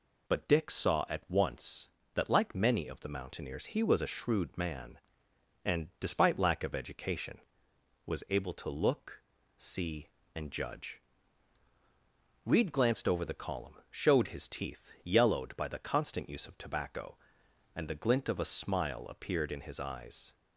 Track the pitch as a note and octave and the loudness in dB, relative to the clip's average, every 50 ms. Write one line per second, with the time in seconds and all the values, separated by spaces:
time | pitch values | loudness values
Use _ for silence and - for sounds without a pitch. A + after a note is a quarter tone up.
0 | _ _ _ _ _ _ F#2 - _ - C#3+ D#3+ - - - - - F#2+ E2 D2+ | _ _ _ _ _ _ -2 -2 _ 4 4 4 6 0 -2 2 4 4 4 4
1 | - - D#2+ D#2+ - - F2 F#2+ F#2+ C#2+ A1+ - - - - - - - _ _ | 2 -2 -4 -6 -4 0 4 4 4 4 0 -4 -4 -2 -2 -4 -6 -10 _ _
2 | _ _ _ - - - A#2 F3 A3+ - - F#2+ G2+ B2 B2 F#2+ D2+ B1+ C2 - | _ _ _ -2 0 4 2 2 2 2 0 2 2 4 2 2 -2 -4 -10 -10
3 | - D2+ C#2+ C2+ C2 - - - D2 B1+ B1+ - - - - G#3+ A3+ F#3 A#2 D#2+ | -8 -8 -8 -8 -8 -10 -10 -10 -8 -8 -8 -8 -10 -4 -2 -2 4 4 4 4
4 | D2+ - - - - - A2+ G2+ F2 C#2+ - - F2 F2 D2+ B1+ A#1+ B1 - - | 2 -2 -4 -6 -2 0 0 0 0 -2 -2 -4 -4 -4 -4 -6 -10 -12 -16 -20
5 | _ _ _ _ _ _ _ _ _ _ _ _ _ G#2 F2+ E2+ D#2+ - _ _ | _ _ _ _ _ _ _ _ _ _ _ _ _ 0 0 0 -2 -6 _ _
6 | - - - - F3 F3+ - F#2 F#2 F2 D#2+ - - C#2+ C#2+ C#2 - - - - | -4 -2 4 4 4 4 4 4 2 2 2 0 -2 -4 -4 -6 -6 -8 -12 -8
7 | - G2+ F2+ D#2+ - - - - _ _ _ _ _ _ _ _ _ _ _ _ | -6 -4 -4 -4 -6 -10 -10 -16 _ _ _ _ _ _ _ _ _ _ _ _
8 | _ - E2+ D2+ - - F#2+ G2+ G2 F#2 E2+ - - D#2+ C#2+ D2+ F#2 A2+ D3 - | _ -4 -4 -4 -2 0 0 0 0 -2 -6 -6 -6 -6 -2 2 2 2 0 0
9 | _ - - - _ _ _ _ _ _ _ - - - - - F2 E2 D#2+ D2+ | _ -18 -18 -18 _ _ _ _ _ _ _ -6 -4 -2 -2 -2 -2 -4 -4 -6
10 | D2 _ _ _ _ _ _ E2 D#2 C#2+ - - C2+ A#1+ A1 A#1 - - - - | -10 _ _ _ _ _ _ -8 -6 -6 -4 -4 -4 -6 -6 -10 -12 -14 -14 -16
11 | _ _ _ _ _ _ _ _ _ _ _ _ _ _ _ _ _ _ _ _ | _ _ _ _ _ _ _ _ _ _ _ _ _ _ _ _ _ _ _ _
12 | _ _ _ _ _ _ _ _ _ A2 C3+ A3 A#3 E3 - C#3 B2+ A#2+ A2 - | _ _ _ _ _ _ _ _ _ 4 4 4 4 4 4 4 4 4 4 2
13 | - A2 F2+ E2+ E2+ D#2 D#2 - - - C#2+ B1 A#1 B1 - - _ _ - - | 2 2 2 2 0 -4 -6 -6 -6 -6 -6 -6 -8 -12 -18 -20 _ _ -12 2
14 | - D3+ C#3+ B2+ G#2+ - - D#2 - - - - G2 D2+ - - - - - - | 4 6 6 6 4 2 -2 -6 -6 -6 -4 -6 -6 -8 -8 -12 -20 -20 -20 -12
15 | _ F2+ F#2 A2 B2 A2 E2 C#2 B1+ C2 - - D#2 C#2 - C#2+ - - - D3 | _ 4 6 6 6 6 4 0 -2 -8 -6 -6 -4 -4 -4 -8 -4 0 0 0
16 | D3+ - - F2+ D2 - C#2+ C#2 - - - _ - - - D2+ D2 - - - | 0 0 -4 -6 -6 -6 -8 -8 -8 -10 -12 _ -10 -6 -4 -4 -6 -6 -8 -10
17 | G1+ G1+ - _ _ _ _ _ _ _ _ _ _ _ _ E2 D#2+ D2+ D#2 D2 | -10 -10 -14 _ _ _ _ _ _ _ _ _ _ _ _ -8 -6 -6 -6 -2
18 | - G#2+ B2 C#3 - - G2 E2+ E2+ - - - - - F#2+ F#2 D#2+ C#2+ B1+ A#1 | 2 2 2 4 2 -2 -2 0 0 0 0 -2 0 0 2 2 2 0 -2 -6
19 | A#1+ - - _ - - F2+ E2 D2+ D2 - C#2+ - D2+ C#2+ - C#2 C#2 C2 B1 | -10 -12 -12 _ -6 -2 0 0 0 -2 -4 -8 -8 -8 -8 -6 -6 -6 -6 -8
20 | A#1+ A1+ - - - - - _ _ _ _ | -10 -8 -6 -6 -6 -6 -10 _ _ _ _